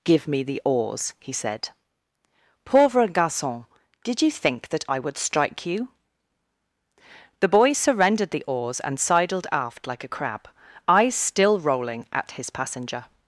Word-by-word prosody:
"Give 165 -3 +3
me 140 -2 -1
the 135 +1 -6
oars," 120 -5 -1
he 135 - -13
said. 110 -4 -4 1.0
"Pauvre 255 -3 +6
garçon 165 - -1 0.4
did 240 0 -2
you 315 0 +4
think 125 - -2
that 160 - -3
I 135 - -1
would 140 +2 -6
strike 150 +4 -1
you?" 200 +9 -4 1.5
The 195 - +4
boy 220 +9 +6
surrendered 210 - +3
the 150 - -4
oars 125 -2 -4
and 135 -2 -5
sidled 180 +3 +2
aft 120 -1 -4
like - - -8
a - - -11
crab, - - -7 0.4
eyes 215 +8 +6
still 205 +1 +3
rolling 125 -7 -2
at - - -3
his - - -8
passenger. 125 -1 -7
160 Hz, 150 wpm, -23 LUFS, 130-205 Hz, 1.5 s, Pauvre